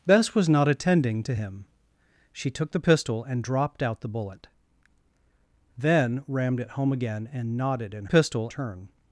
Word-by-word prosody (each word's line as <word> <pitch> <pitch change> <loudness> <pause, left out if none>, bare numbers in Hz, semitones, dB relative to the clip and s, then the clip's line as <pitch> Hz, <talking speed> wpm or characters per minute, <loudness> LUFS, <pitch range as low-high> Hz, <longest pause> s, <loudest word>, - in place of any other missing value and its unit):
Bess 210 +5 +6
was 205 -7 +3
not 145 -2 +6
attending 145 -7 +2
to 130 - -3
him. 100 -3 -7 0.7
She 140 - -5
took 150 +4 -5
the 185 - -1
pistol 140 -9 +2
and 125 -3 -4
dropped 130 +5 -2
out 110 -2 -2
the 125 - -8
bullet; 105 -4 -9 1.3
then 135 -3 +2
rammed 130 -2 -1
it - - -8
home 135 0 0
again, 115 -4 -4
and 120 -2 -5
nodded 130 -5 -3
in 105 -2 -11
pistol 115 -5 +2
turn. 110 -8 -9
125 Hz, 165 wpm, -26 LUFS, 115-145 Hz, 1.3 s, Bess